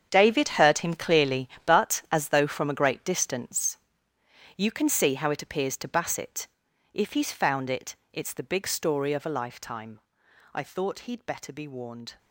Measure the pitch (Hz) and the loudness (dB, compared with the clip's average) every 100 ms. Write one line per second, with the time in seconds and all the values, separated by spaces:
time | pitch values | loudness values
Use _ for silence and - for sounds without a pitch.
0 | _ 190 220 226 294 - 151 156 170 165 | _ 6 6 4 0 6 6 6 -2 -4
1 | - 160 139 131 131 - - 165 165 - | 2 4 4 -2 -6 -8 4 4 4 -4
2 | _ 160 147 147 147 - 147 139 143 - | _ -2 2 2 2 0 -4 2 2 2
3 | - 180 - 123 123 - - - _ _ | -4 -2 -2 -4 -6 -4 -4 -6 _ _
4 | _ _ _ - - - 208 - 302 - | _ _ _ -20 -20 -4 -4 0 0 2
5 | 156 131 151 147 - 156 135 - - 170 | 2 2 -2 -2 -4 -4 -4 -6 -2 -2
6 | 170 - - - - _ _ _ _ - | -2 -6 -6 -10 -12 _ _ _ _ -6
7 | 208 294 294 - 165 135 131 127 - - | -2 -2 -4 0 0 2 -2 -6 -6 -18
8 | _ 151 - - 131 143 - - 165 143 | _ -10 -8 -10 -6 -6 -4 -4 -2 -2
9 | 143 143 160 139 120 - - 117 110 107 | -2 -4 -4 -4 -6 -10 -12 -12 -12 -18
10 | _ _ _ _ _ - 139 - 190 - | _ _ _ _ _ -10 -8 -6 -6 -6
11 | - 240 - - - 143 151 127 120 117 | -12 -10 -10 -10 -12 -14 -12 -10 -10 -12
12 | 117 - _ | -16 -20 _